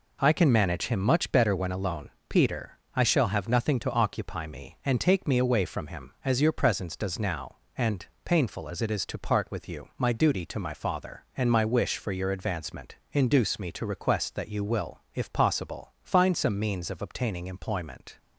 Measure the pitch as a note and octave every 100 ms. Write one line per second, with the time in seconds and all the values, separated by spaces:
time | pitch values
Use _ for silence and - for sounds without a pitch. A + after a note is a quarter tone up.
0 | _ - C#3+ D#3+ D#3+ A2+ F#2+ F2 - G#2+
1 | G2+ E3 - C3+ A2 F2+ F#2 F#2 F#2+ E2
2 | C#2+ _ _ F#3 B2+ D2+ - - _ -
3 | B2 D3 A2 G#2 F#2+ A#2+ - B2+ B2+ A#2
4 | G#2+ - - F#2 D#2 D2+ - - C#3 B2+
5 | F3 F#3+ - B2 B2+ A#2 F2 - D#2 D#2+
6 | C2+ _ C3+ B2+ D3+ - B2+ G2 F2 -
7 | G2+ - G2+ D2+ C2 - _ - A2+ G2+
8 | - _ - F3 B2 - D2+ E2+ G#2+ G#2+
9 | - - - A2+ - F#2+ - D#2 - _
10 | B2 A#2 D#3 A2 E2 A2+ E2 - F#2+ D2+
11 | C#2+ - _ - B2 A#2 A2 A#2+ F#2+ -
12 | - F#2 F#2+ G2 G2 E2+ - - - -
13 | _ C#3+ B2+ C3+ G#2 - F2+ - G#2 G2+
14 | - G#2 - - F2+ G#2 G#2 A2 D#2 -
15 | _ - - - A#2 - E2 D2+ - _
16 | - F3+ F#3 F3 C3 G2+ G#2+ F#2+ E2+ F#2
17 | G2+ - A#2+ F2+ F2+ F2+ - G2 D#2+ B1+
18 | - - _